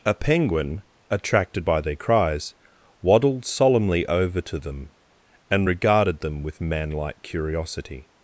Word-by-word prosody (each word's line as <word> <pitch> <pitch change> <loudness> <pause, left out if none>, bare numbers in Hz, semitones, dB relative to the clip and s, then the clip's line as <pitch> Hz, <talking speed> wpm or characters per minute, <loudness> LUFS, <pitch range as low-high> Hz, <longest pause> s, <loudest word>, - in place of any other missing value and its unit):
A 105 -1 +2
penguin, 100 - 0 0.3
attracted - - 0
by - - +2
their 75 - -4
cries, 80 -6 +1 0.5
waddled 135 -3 +4
solemnly 110 -10 +3
over 90 +1 0
to 85 - -8
them 70 -1 -11 0.6
and 100 -1 +2
regarded 95 -2 +3
them 75 -1 -6
with 75 +2 -9
manlike 75 -2 -5
curiosity. 80 -4 -7
85 Hz, 125 wpm, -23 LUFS, 75-105 Hz, 0.6 s, waddled